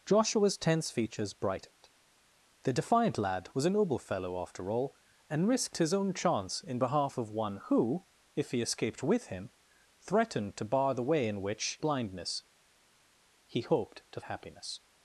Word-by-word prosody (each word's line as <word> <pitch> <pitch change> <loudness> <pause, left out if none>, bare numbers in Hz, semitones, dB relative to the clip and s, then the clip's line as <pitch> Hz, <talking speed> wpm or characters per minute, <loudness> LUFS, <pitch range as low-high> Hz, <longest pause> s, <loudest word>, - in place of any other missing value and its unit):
Joshua's 210 -1 +5
tense 160 -1 +2
features 110 -3 -3
brightened. - - -5 0.7
The 130 - +1
defiant 220 - +3
lad 95 -4 -1
was 135 +4 0
a - - +6
noble 210 +2 +3
fellow, 90 -1 -4
after 90 +2 -7
all, 125 +5 -1 0.3
and 155 +5 +2
risked 250 0 +2
his 170 0 +3
own 195 -1 +2
chance 160 - +1
in 125 -2 -5
behalf 140 +1 +2
of 115 -4 -3
one 105 -2 -3
who, 195 -9 +3 0.3
if 150 - -2
he 125 - +1
escaped 115 -1 -1
with 235 +5 +2
him, - - -10 0.5
threatened 215 - +1
to 115 - -4
bar 135 +3 +3
the 125 - -2
way 150 -3 +3
in 105 -2 -3
which, 105 +3 -2
blindness, 115 - -2 1.0
he - - -2
hoped - - -1
to - - -9
happiness. - - -9
135 Hz, 160 wpm, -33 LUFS, -, 1.0 s, a